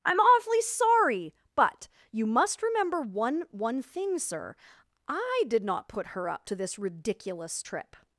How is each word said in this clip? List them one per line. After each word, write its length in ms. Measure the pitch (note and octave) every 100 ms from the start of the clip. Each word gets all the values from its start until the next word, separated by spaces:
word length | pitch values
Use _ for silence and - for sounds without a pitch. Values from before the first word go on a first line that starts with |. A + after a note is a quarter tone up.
"I'm 160 | - F4+
awfully 420 | A4 A#4+ A#4 A4+
sorry. 720 | A#4 - A#4 A#4 F#4 G3+ D#3+ _ _ -
But, 320 | A#3 - - _ _
you 160 | A3 A3
must 360 | A#3 G4+ -
remember 400 | A4 A4 F#4 F4
one 420 | A#3+ F#3+ A3+ D#4 F4
one 300 | G3 A3+ C4
thing, 360 | B3 F4 G4 F4+
sir; 380 | - D#3+ E3 - - - _ _ -
I 340 | D#4+ B4 B4+ D4
did 180 | A3+
not 260 | G3 F3+ -
put 180 | G#3 - F#3+
her 140 | F3
up 180 | D#3
to 100 | -
this 220 | F#3 F#3+ -
ridiculous 880 | G3 E3 G#3+ F#3+ G3+ F3 E3 -
trip. 340 | - E3 - - _